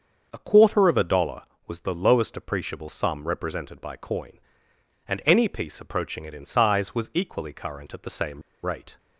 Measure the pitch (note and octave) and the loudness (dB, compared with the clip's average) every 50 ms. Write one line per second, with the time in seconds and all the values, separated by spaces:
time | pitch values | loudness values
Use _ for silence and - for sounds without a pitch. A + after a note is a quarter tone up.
0 | _ _ _ _ _ _ - - _ - - G#3 A3 G#3 - G#3+ G3 F3+ C3+ A2+ | _ _ _ _ _ _ -20 -16 _ 6 8 8 8 8 6 4 4 6 4 4
1 | F#2 E2+ F#2+ F#2 E2+ C#2+ B1+ - - _ _ _ _ - E2+ - _ F#2+ F2+ E2+ | 2 4 2 2 2 0 -4 -10 -16 _ _ _ _ -12 -12 -6 _ -4 -4 2
2 | F#2 A2+ B2+ A#2+ A2+ - - - _ - G#2 F#2 E2 - - D2 D#2 D2+ - - | 4 4 6 6 4 -2 -6 -12 _ -4 -4 -4 -4 -6 -10 -10 -10 -12 -6 -2
3 | - F2+ D#2 D2 D2 E2 E2+ - - E2 D#2 F2 D2 C#2 - - - D2 C#2 - | -2 -2 -2 -2 -2 -4 -4 -2 -4 -6 -6 -6 -8 -8 -14 -12 -10 -12 -12 -12
4 | - - G#2+ F2+ C#2 A#1+ - _ _ _ _ _ _ _ _ _ _ _ _ _ | -6 -6 -6 -6 -6 -10 -20 _ _ _ _ _ _ _ _ _ _ _ _ _
5 | _ - G2 G2 - C#3+ F3+ A3+ A#3+ - - - F2+ D#2 - - E2 _ - F#2 | _ -6 -6 -2 4 4 4 4 4 0 -2 -4 -6 -6 -6 -14 -14 _ -4 -4
6 | E2+ - - - D#2 D#2 D2+ D2 C#2 - - B2 A#2 G#2+ G#2 G2 G2 - - A#2 | -4 -4 -8 -10 -10 -12 -12 -12 -12 -2 2 2 4 4 2 0 0 -2 -4 -6
7 | A2 - _ E3+ - _ - - D#2 D2+ C#2+ - - E2+ D2 C#2+ D2 - - - | -6 -2 _ -4 -4 _ -8 -10 -10 -10 -12 -10 -10 -10 -10 -10 -12 -14 -14 -12
8 | - - - - E2 D2+ C#2+ C#2+ - _ _ _ - F2+ E2+ C2+ - - - _ | -10 -10 -6 -4 -6 -6 -6 -14 -18 _ _ _ -6 -6 -6 -6 -10 -20 -20 _
9 | _ _ _ | _ _ _